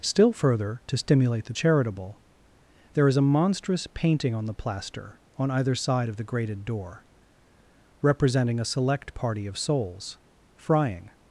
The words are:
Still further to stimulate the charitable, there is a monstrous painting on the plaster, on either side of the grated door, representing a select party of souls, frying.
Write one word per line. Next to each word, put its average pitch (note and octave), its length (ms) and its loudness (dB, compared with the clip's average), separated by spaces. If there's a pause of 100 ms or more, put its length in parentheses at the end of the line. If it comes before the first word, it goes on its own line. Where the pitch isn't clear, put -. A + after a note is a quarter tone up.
Still A3+ 320 4
further A#2 540 0
to C3 100 -4
stimulate B2 480 2
the - 80 -12
charitable, A2 680 0 (720)
there C#3+ 160 4
is C3 80 4
a C#3 40 4
monstrous F3 720 2
painting D3+ 400 0
on A2 120 -4
the A2 80 -6
plaster, G2+ 680 -10 (180)
on C3+ 140 0
either C3 240 0
side B2 340 0
of G#2+ 100 -6
the A2+ 60 -8
grated G#2+ 420 -4
door, G#2 400 -8 (960)
representing B2+ 560 2
a A2+ 60 -2
select - 500 -2
party G#2+ 320 -4
of G2+ 100 -8
souls, G2+ 600 -4 (360)
frying. A#2 540 0 (220)